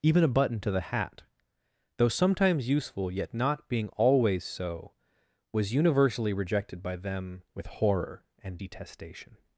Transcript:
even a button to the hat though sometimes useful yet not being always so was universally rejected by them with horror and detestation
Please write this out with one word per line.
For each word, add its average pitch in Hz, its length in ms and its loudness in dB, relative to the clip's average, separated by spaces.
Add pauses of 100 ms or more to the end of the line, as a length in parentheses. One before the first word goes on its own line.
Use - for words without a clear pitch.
even 160 200 6
a 160 40 4
button 123 340 2
to 104 100 0
the 95 100 2
hat - 420 -4 (720)
though 120 100 4
sometimes 180 600 2
useful 110 440 -2
yet 92 220 -4
not 131 360 -2
being 113 200 -2
always 113 540 2
so - 500 -8 (600)
was 104 200 0
universally 135 600 2
rejected 98 480 -4
by 92 140 -6
them 92 480 -8 (100)
with - 140 -10
horror - 560 0 (160)
and 95 180 -10
detestation 87 800 -14 (200)